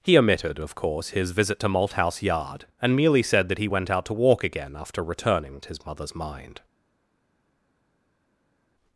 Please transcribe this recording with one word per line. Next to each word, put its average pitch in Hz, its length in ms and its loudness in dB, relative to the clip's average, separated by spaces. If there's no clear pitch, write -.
He 180 140 6
omitted, 95 400 4
of 78 160 -8
course, 78 360 -4
his 92 220 -2
visit 101 280 0
to 107 100 0
Malthouse 95 540 0
Yard, 76 420 -4
and 127 140 2
merely 143 260 4
said 98 280 2
that 95 100 -2
he 107 80 0
went 92 240 -2
out 92 160 0
to 113 80 -6
walk 120 300 4
again 71 320 -6
after 80 280 -8
returning 82 600 -2
his - 200 -14
mother's 76 300 -10
mind. 76 460 -10